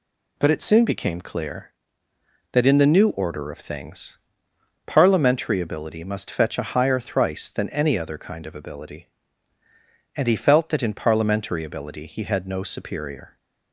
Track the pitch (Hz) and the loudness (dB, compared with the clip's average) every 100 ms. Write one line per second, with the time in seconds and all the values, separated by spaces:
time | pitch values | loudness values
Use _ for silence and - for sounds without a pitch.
0 | _ _ _ _ 147 156 - 220 226 120 | _ _ _ _ 2 2 4 4 4 0
1 | 95 85 - 85 76 90 - _ _ _ | -2 -4 -6 -6 -4 -8 -12 _ _ _
2 | _ _ _ _ _ 127 123 143 143 170 | _ _ _ _ _ 2 4 6 6 6
3 | 214 - 90 78 71 73 - 71 71 87 | 4 2 -4 -4 -8 -10 -8 -8 -8 -10
4 | - - _ _ _ _ _ _ - - | -10 -12 _ _ _ _ _ _ 2 6
5 | 185 185 135 127 - 98 82 80 78 80 | 6 6 2 2 -2 -2 -2 -6 -8 -10
6 | 90 101 - - 117 - 110 123 131 131 | -6 -4 -4 0 0 0 -2 0 0 -2
7 | - 139 104 76 - - 104 147 156 101 | -2 -2 0 0 -4 -2 -4 -2 0 0
8 | 80 78 - 82 78 78 73 73 76 78 | -4 -8 -10 -10 -10 -12 -12 -12 -12 -14
9 | _ _ _ _ _ _ _ _ _ _ | _ _ _ _ _ _ _ _ _ _
10 | _ - 120 110 - 151 - 147 113 101 | _ -2 0 2 6 4 4 -2 -2 0
11 | 120 110 107 107 - 82 78 80 73 73 | 2 2 2 0 -2 -6 -6 -8 -8 -10
12 | 80 - 98 101 95 95 95 - - 82 | -10 -10 -4 -4 -2 -4 -4 -6 -6 -8
13 | 73 67 71 _ _ _ _ | -8 -10 -16 _ _ _ _